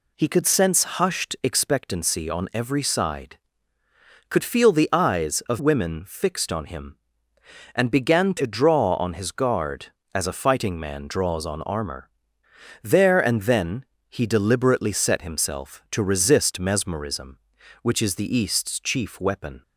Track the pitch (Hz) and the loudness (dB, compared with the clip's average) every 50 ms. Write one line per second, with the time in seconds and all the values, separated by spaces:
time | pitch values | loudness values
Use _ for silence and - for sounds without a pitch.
0 | _ _ _ _ 156 147 - 180 170 - - - 190 190 175 - - - - - | _ _ _ _ -2 2 2 2 2 2 2 4 4 4 4 2 0 -2 0 0
1 | 175 185 165 - - _ - _ - 127 - - - - 147 131 - - 95 87 | 0 0 0 -4 -6 _ -8 _ -4 -2 -2 -2 0 0 -2 -2 -2 -6 -8 -4
2 | 80 - - 87 80 78 78 87 92 - - 110 120 120 139 147 131 - - 123 | -4 -4 -4 -4 -4 -4 -4 -4 -4 -4 -4 -6 -4 -2 -4 -2 -2 -2 -2 0
3 | 92 80 73 71 65 - - _ _ _ _ _ _ _ _ _ _ _ _ _ | -2 -2 -4 -6 -12 -18 -20 _ _ _ _ _ _ _ _ _ _ _ _ _
4 | _ _ - _ _ _ - 170 - - - 240 240 226 170 151 156 - - 170 | _ _ -20 _ _ _ -2 -2 -2 0 0 6 6 6 6 6 2 2 2 2
5 | 185 139 98 87 80 76 - - - - 120 107 135 147 156 123 87 82 82 78 | 2 2 2 0 0 -2 -2 -6 -2 -2 -4 0 2 2 2 2 0 -2 -4 -8
6 | 92 - - - - 185 _ - - - 92 80 73 - 90 76 71 69 - _ | -10 -14 -6 -4 -4 -4 _ -4 -4 -4 -4 -6 -6 -8 -10 -12 -12 -14 -18 _
7 | _ _ _ _ _ _ _ _ _ - - - - - _ - 127 120 117 143 | _ _ _ _ _ _ _ _ _ -20 -20 -20 -20 -8 _ -2 0 2 2 0
8 | 120 117 160 170 190 196 180 - 139 117 101 107 135 165 165 147 113 92 87 - | 4 4 4 4 4 2 0 0 -2 -4 0 2 4 4 6 4 4 2 2 0
9 | 90 90 85 85 95 82 - - 131 123 117 90 78 73 69 65 - - _ _ | 0 -4 -4 -6 -8 -10 -4 -2 -2 0 0 0 -2 -4 -6 -8 -12 -20 _ _
10 | _ _ _ 95 85 92 90 - - 131 135 123 - 104 87 80 78 76 71 71 | _ _ _ -4 -4 -4 -6 0 0 0 2 2 0 -4 -4 -4 -8 -8 -8 -10
11 | 73 71 - 92 92 90 85 80 78 85 76 78 - - 98 110 110 85 67 64 | -10 -6 -2 -2 0 0 0 -2 -4 -6 -8 -8 -6 -4 -4 -4 -4 -6 -8 -12
12 | - _ _ _ _ _ _ _ _ _ _ - - - - - - 107 135 185 | -14 _ _ _ _ _ _ _ _ _ _ -20 -20 -20 -20 -16 0 2 4 6
13 | 196 190 185 180 - 120 120 110 95 117 123 110 87 82 95 127 - _ _ _ | 6 6 6 4 4 2 0 0 2 2 2 2 2 -2 -6 -8 -10 _ _ _
14 | _ _ - - 120 98 113 107 101 104 123 127 123 127 123 - - 107 98 - | _ _ -4 -4 -2 2 2 2 4 2 2 4 4 2 2 2 0 -4 -2 -2
15 | - - 101 - - 82 80 - - - 73 69 67 - - - _ _ - 117 | 0 0 0 -2 -2 -8 -4 -4 -4 -4 -4 -8 -10 -12 -18 -20 _ _ -4 -2
16 | 104 92 98 92 90 90 147 117 - - - - 90 95 101 101 - - 85 76 | 0 0 0 0 4 4 4 4 4 0 -4 -2 -2 0 0 0 -2 -4 -6 -8
17 | 73 71 69 - 69 67 67 _ _ _ _ _ - - - _ _ 117 117 - | -6 -8 -8 -10 -10 -16 -20 _ _ _ _ _ -20 -20 -20 _ _ -2 0 0
18 | 117 101 - - 104 - 120 123 104 90 - - - - - - _ - - 139 | -2 -2 -2 -4 -4 -2 0 -2 0 0 -2 -4 -4 -4 -10 -8 _ -4 -4 -4
19 | 107 - - - 92 95 98 _ - 76 65 64 _ _ _ | -6 -6 -10 -4 -2 -2 -2 _ -10 -14 -14 -14 _ _ _